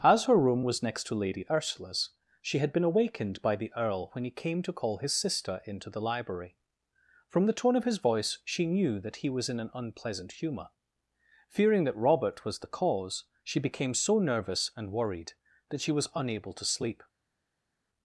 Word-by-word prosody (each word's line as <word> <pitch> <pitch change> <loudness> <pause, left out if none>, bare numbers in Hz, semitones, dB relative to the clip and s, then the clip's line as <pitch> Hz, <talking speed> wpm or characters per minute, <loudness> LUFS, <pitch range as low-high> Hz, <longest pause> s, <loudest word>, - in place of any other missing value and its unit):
As 225 - +9
her 245 -4 +7
room 125 -4 +5
was 120 -1 0
next 110 -2 -2
to 115 - -2
Lady 95 -2 -2
Ursula's, 155 0 0 0.3
she - - 0
had 150 0 +1
been 170 +2 +3
awakened 165 - +1
by 110 -2 +2
the 110 +1 -7
Earl 105 -6 -2
when 125 -1 -5
he - - -5
came 165 +7 -3
to 185 - -3
call 115 - -3
his 140 +1 0
sister 170 - 0
into 100 -3 -10
the 110 - -7
library. 100 - -4 0.7
From 175 +3 +3
the 225 - +4
tone 245 +2 +4
of 250 -1 +1
his 240 -3 +2
voice 110 - +2
she 175 -2 0
knew 170 - +1
that 110 +4 -8
he 145 - -2
was 125 -3 -1
in 125 -2 -3
an 110 -1 -6
unpleasant 110 -5 -7
humour. 165 -1 -5 0.8
Fearing 210 -3 +5
that 130 - 0
Robert 135 +9 +3
was - - -4
the - - -13
cause, 95 -1 -1 0.2
she - - -1
became 130 -3 -2
so 205 - +5
nervous 115 - +1
and 105 -4 -8
worried 105 -8 -3 0.4
that 145 - -5
she 155 - +1
was 145 -2 +1
unable 115 -5 -3
to - - -6
sleep. - - 0
125 Hz, 195 wpm, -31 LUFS, 110-165 Hz, 0.8 s, As